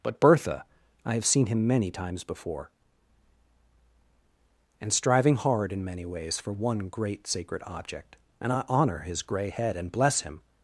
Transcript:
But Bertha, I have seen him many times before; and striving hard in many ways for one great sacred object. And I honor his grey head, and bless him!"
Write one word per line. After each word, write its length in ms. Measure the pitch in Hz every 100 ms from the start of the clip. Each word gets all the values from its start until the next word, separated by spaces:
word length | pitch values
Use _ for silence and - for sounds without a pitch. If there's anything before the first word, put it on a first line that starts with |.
But 160 | - -
Bertha, 460 | 139 165 - 69 - _ _ _
I 100 | 117
have 100 | 113
seen 220 | - 139 110
him 200 | 113 113
many 240 | 127 95
times 320 | - 90 90
before; 480 | - 85 92 76 69 _ _ _ _ _ _ _ _ _ _ _ _ _ _ _ _ _ _ _ _ _
and 120 | 110
striving 440 | - 131 127 139
hard 360 | 135 139 117 98
in 140 | 98
many 200 | 95 90
ways 340 | 87 87 80 -
for 120 | -
one 380 | 101 117 110 95
great 380 | 113 104 101 -
sacred 340 | 92 85 85 -
object. 500 | 85 - 78 - - _ _
And 80 | 117
I 140 | 127 -
honor 320 | 131 113 78
his 220 | 80 85
grey 300 | - 98 101
head, 260 | - 117 87
and 160 | 87
bless 300 | 110 139 -
him!" 200 | 78 76 _ _